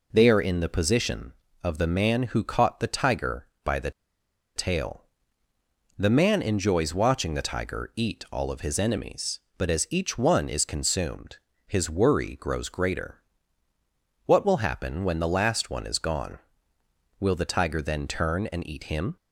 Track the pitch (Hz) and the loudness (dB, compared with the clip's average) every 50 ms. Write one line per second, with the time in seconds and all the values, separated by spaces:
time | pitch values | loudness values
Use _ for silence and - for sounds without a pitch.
0 | _ _ - 110 113 120 110 101 - 92 90 87 82 80 - 95 80 78 113 120 | _ _ 6 6 8 8 8 6 4 2 0 0 -2 0 0 0 2 2 2 0
1 | - - - - 110 - - _ _ _ _ _ - 87 78 - 87 82 87 95 | 0 -2 -4 -6 -10 -16 -18 _ _ _ _ _ -4 -4 0 0 0 2 2 2
2 | 104 113 117 120 127 113 - 120 101 - - - 120 - - _ - - - - | 2 2 2 0 -2 0 -2 -2 -2 0 2 2 2 2 2 _ -6 -4 -2 0
3 | - 135 117 - 67 62 58 62 - _ _ _ _ 71 69 69 73 71 - _ | 0 0 0 0 -2 -6 -6 -6 -12 _ _ _ _ -2 -2 -2 -4 -6 -8 _
4 | _ _ _ _ _ _ _ _ _ _ _ - - 95 90 78 65 50 - - | _ _ _ _ _ _ _ _ _ _ _ -6 -2 -2 -2 -2 -2 -4 -8 -14
5 | _ _ _ _ _ _ _ _ _ _ _ _ _ _ _ _ _ _ _ - | _ _ _ _ _ _ _ _ _ _ _ _ _ _ _ _ _ _ _ 0
6 | 92 104 113 139 175 208 220 185 - 110 107 101 90 104 90 85 80 76 80 92 | 2 4 6 6 6 4 4 2 0 0 0 2 2 2 4 4 2 0 0 2
7 | 107 123 131 - - 85 76 69 - - - 60 57 - 58 58 58 - _ - | 2 2 2 0 -2 -2 -2 -2 -4 -4 -6 -6 -6 -6 -8 -8 -8 -8 _ -4
8 | 117 104 - _ - - - 67 69 67 67 - - 76 73 - 98 117 110 82 | -4 -4 -4 _ -14 -8 -6 -4 -4 -4 -4 -6 -6 -4 -2 0 0 0 0 -2
9 | 55 - - - - - - - _ _ _ _ 95 85 82 78 - _ 160 180 | -4 -8 -10 -8 -8 -8 -8 -10 _ _ _ _ 0 0 0 0 0 _ -2 -2
10 | 190 - - - 117 156 180 110 73 65 64 76 - - - 73 67 - - 95 | -2 -2 -4 0 2 4 4 2 0 -2 -2 -2 -2 -2 -2 -4 -2 0 0 0
11 | 87 69 55 50 - - - - _ _ _ _ _ _ - 95 82 82 78 90 | -2 -2 -4 -10 -14 -18 -20 -20 _ _ _ _ _ _ -2 0 0 0 2 4
12 | 110 147 135 80 60 52 64 - - 71 65 62 60 - - - 90 95 90 - | 4 4 4 4 0 -4 -8 -8 -4 -4 -4 -4 -4 -8 -4 -2 -2 0 0 -4
13 | - - - _ _ _ _ _ _ _ _ _ _ _ _ _ _ _ _ _ | -6 -12 -14 _ _ _ _ _ _ _ _ _ _ _ _ _ _ _ _ _
14 | _ _ _ _ _ - 170 175 - 101 190 - 104 78 62 - - 65 65 85 | _ _ _ _ _ 4 4 4 6 2 2 2 0 -2 -4 -4 -6 -6 -4 -2
15 | 98 92 82 80 82 82 87 92 104 113 113 - - - 76 60 53 53 - - | -2 -2 0 0 0 0 2 2 2 2 0 -2 -6 -4 -6 -8 -6 -6 -6 -4
16 | - 80 80 71 57 50 50 - _ _ _ _ _ _ _ _ _ _ _ _ | -2 -2 -4 -4 -6 -8 -12 -16 _ _ _ _ _ _ _ _ _ _ _ _
17 | _ _ _ _ 98 95 92 82 85 - - 95 90 80 73 80 76 78 76 76 | _ _ _ _ 0 0 2 0 -2 -2 0 0 0 0 0 -2 -2 -2 -4 -4
18 | 71 - - - 85 82 82 92 107 - - 85 - - 76 69 - - 80 78 | -4 -6 -4 -2 -2 0 0 -2 -2 -4 -6 -8 -8 -8 -12 -12 -8 -6 -4 -4
19 | 87 120 180 _ _ _ | -4 -4 -6 _ _ _